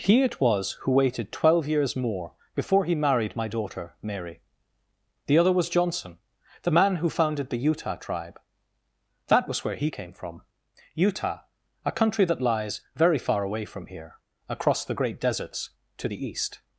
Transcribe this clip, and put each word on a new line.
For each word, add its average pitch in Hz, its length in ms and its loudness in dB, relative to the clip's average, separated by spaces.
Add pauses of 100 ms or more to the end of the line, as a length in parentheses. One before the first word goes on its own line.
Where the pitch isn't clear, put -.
He 240 220 6
it - 180 -2
was 107 400 2
who 135 120 0
waited 127 380 0
twelve 160 360 4
years 147 280 0
more 104 380 -2 (220)
before 185 300 2
he 165 100 0
married 135 400 2
my 113 120 -2
daughter, 101 540 -6
Mary. 92 380 -8 (880)
The 147 120 4
other 175 140 4
was 180 160 2
Johnson, 175 520 -2 (420)
the 151 100 0
man 185 240 4
who 160 140 0
founded 151 400 0
the 123 80 -2
Utah 123 400 -2
Tribe. 85 420 -8 (880)
That 240 180 4
was - 160 -6
where 107 140 -4
he - 140 -2
came 87 260 -8
from, 85 300 -10 (500)
Utah, 156 460 0 (440)
a - 80 -2
country 214 340 2
that 151 180 -2
lies 110 380 -2 (140)
very 165 220 4
far 107 240 0
away 101 240 -4
from 92 220 -12
here, 80 320 -14 (280)
across - 380 -2
the 123 80 -6
great 117 260 -2
deserts, - 520 -4 (260)
to 127 100 -6
the 98 200 -4
east. - 340 -8 (200)